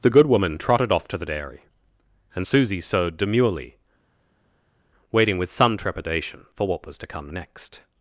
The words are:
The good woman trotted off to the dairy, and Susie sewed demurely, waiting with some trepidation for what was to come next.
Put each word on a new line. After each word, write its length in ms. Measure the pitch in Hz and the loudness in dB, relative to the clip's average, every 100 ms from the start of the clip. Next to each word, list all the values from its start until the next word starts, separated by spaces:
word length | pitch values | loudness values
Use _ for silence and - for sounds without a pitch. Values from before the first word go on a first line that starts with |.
The 80 | 123 | 6
good 160 | 135 | 6
woman 320 | 151 113 92 76 | 6 4 2 -2
trotted 360 | - 120 120 | 0 2 2
off 160 | 87 - | 0 -2
to 100 | 90 | -10
the 80 | 82 | -6
dairy, 340 | 76 71 62 _ _ _ _ _ _ _ | -8 -8 -16 _ _ _ _ _ _ _
and 140 | - 92 | -8 0
Susie 360 | - 117 95 | 2 2 -4
sewed 360 | - 98 87 82 | -2 -2 -2 -2
demurely, 600 | 101 117 120 82 60 _ _ _ _ _ _ _ _ _ _ _ _ _ _ | -2 0 0 -2 -12 _ _ _ _ _ _ _ _ _ _ _ _ _ _
waiting 280 | 110 110 92 | 2 4 2
with 100 | 90 | -2
some 260 | - 120 107 | 2 2 2
trepidation 720 | 98 85 80 82 - - _ | -4 -6 -4 -4 -4 -14 _
for 140 | - 101 | -6 -4
what 200 | 85 - | -4 -6
was 120 | - | -16
to 100 | - | -14
come 220 | 85 71 | -12 -10
next. 520 | 85 - - - - _ _ | -12 -12 -16 -18 -18 _ _